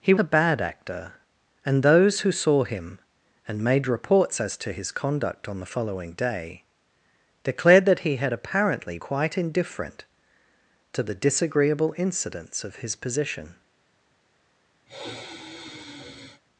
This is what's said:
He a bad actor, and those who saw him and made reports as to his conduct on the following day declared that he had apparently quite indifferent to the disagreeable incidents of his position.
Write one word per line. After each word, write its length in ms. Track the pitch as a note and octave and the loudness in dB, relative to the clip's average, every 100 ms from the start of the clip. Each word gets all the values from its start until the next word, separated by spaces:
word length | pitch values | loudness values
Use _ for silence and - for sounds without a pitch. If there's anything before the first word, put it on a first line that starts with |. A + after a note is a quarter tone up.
He 120 | - F#3+ | 4 4
a 160 | E3 | 4
bad 280 | D#3 E3 B2+ | 4 4 2
actor, 540 | F2+ - - F2 F2 - _ _ _ _ | -2 -6 -10 -10 -10 -18 _ _ _ _
and 180 | C#3+ C3+ | 0 4
those 380 | C#3+ E3 G3 G3 | 6 8 6 4
who 100 | G3 | -2
saw 320 | - - C#3+ | 0 2 4
him 380 | B2 G2+ E2+ F#2 _ _ _ _ - | 2 -4 -8 -16 _ _ _ _ -8
and 120 | G#2+ | -2
made 280 | A2+ C3+ C3 | 2 2 2
reports 500 | A2+ - G3 F3+ - | -4 4 4 4 -2
as 180 | G#2 - | -6 -4
to 120 | - | -8
his 220 | F#2 F#2+ | -6 -8
conduct 560 | - C3+ D3 G#2+ - - | -4 -2 -2 -2 -4 -10
on 100 | G2 | -10
the 60 | |
following 480 | F#2 B2 A2 F#2+ E2+ | -6 -6 -4 -6 -8
day 500 | E2+ B2 G2+ E2 F#2 _ _ _ _ _ _ _ _ | -4 -4 -4 -10 -14 _ _ _ _ _ _ _ _
declared 420 | - - E3+ F#3 | -6 2 8 8
that 160 | F#3+ F3+ | 8 2
he 140 | D#3+ | 2
had 180 | C3+ C3+ | -2 -2
apparently 640 | A#2 - G3 G3+ C3 - E2+ | -4 -2 0 0 -2 -6 -10
quite 420 | - C#3 D#3 F#3+ | -6 -2 0 -2
indifferent 680 | E3+ D#3+ E3+ - E2 - - _ _ _ _ _ _ _ _ | -2 -2 -4 -6 -10 -10 -20 _ _ _ _ _ _ _ _
to 100 | - | -6
the 100 | G#2+ | -4
disagreeable 800 | G2 C#3+ - E3 D3+ C#3+ D3 D#3 E3 | 0 0 0 0 2 2 2 -2 -2
incidents 680 | F#3 F3+ - F2 - - | -4 -4 -8 -10 -12 -12
of 120 | G2+ - | -12 -10
his 200 | A2+ - | -10 -8
position. 600 | B2+ B2 C#3 - D#2 F2 _ _ _ _ _ _ _ _ _ _ _ _ _ - - - - - D#4+ E3 - - D4+ C#3+ B2 - - - _ | -4 -4 -4 -6 -12 -18 _ _ _ _ _ _ _ _ _ _ _ _ _ -14 -12 -12 -16 -18 -18 -18 -18 -18 -18 -18 -18 -20 -20 -20 _